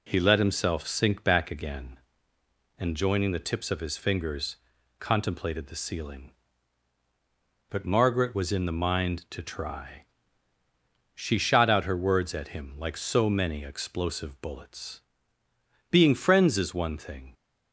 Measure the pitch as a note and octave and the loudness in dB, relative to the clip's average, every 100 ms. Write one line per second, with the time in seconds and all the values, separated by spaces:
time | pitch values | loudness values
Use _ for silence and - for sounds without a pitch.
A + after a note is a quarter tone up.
0 | - F#2+ F2+ G#2 G2+ - F2+ E2 - - | 0 2 4 4 4 2 0 -2 -4 0
1 | A2 F#2+ - F2+ - D#2 D2+ C#2 C2 - | 0 2 2 2 2 -8 -6 -8 -10 -16
2 | _ _ _ _ _ _ _ _ F2+ D#2 | _ _ _ _ _ _ _ _ -4 0
3 | F#2+ G2+ G2+ E2+ - G#2+ - E2+ E2 - | 2 2 2 -2 -4 -6 -4 -4 -4 -4
4 | G#2 F#2+ D#2+ D2 - - _ _ _ _ | -2 0 -2 -6 -8 -12 _ _ _ _
5 | - G#2+ G2+ F2 E2+ E2 D2 - - E2+ | 0 0 0 -4 -6 -6 -8 -12 -8 -8
6 | D2 C#2 C2+ _ _ _ _ _ _ _ | -8 -12 -16 _ _ _ _ _ _ _
7 | _ _ _ _ _ _ _ G2+ F2+ G#2 | _ _ _ _ _ _ _ -6 0 4
8 | B2+ A#2+ B2 G2+ F2 G2 F2 E2 F2 F#2 | 4 2 0 -2 -2 0 0 0 0 0
9 | F2+ F2 - - E2 - D2+ C#2 C2 - | 0 -4 -8 -12 -10 -8 -8 -8 -14 -18
10 | _ _ _ _ _ _ _ _ _ _ | _ _ _ _ _ _ _ _ _ _
11 | _ - - G#2+ - B2 A2+ G#2 F2+ F2+ | _ -14 -2 0 4 4 6 4 2 0
12 | F#2 F#2+ E2+ D2+ D2 D#2+ C#2 C#2+ E2 - | 2 2 0 -6 -8 -10 -10 -8 -8 -6
13 | - B2 G#2+ G2+ F2 D2+ C#2 - - F2+ | 0 2 2 2 0 -4 -10 -10 -8 -4
14 | F2 - D2 C#2 D2 D2 - - - - | -4 -4 -10 -8 -10 -10 -14 -16 -16 -16
15 | _ _ _ _ _ _ _ _ _ F3+ | _ _ _ _ _ _ _ _ _ 6
16 | D#3+ B2+ - F#3+ F3+ G2 E2+ F2+ E2 D#2 | 8 6 6 6 6 2 -2 -2 -4 -4
17 | - C#2 C2 _ _ _ _ | -10 -14 -16 _ _ _ _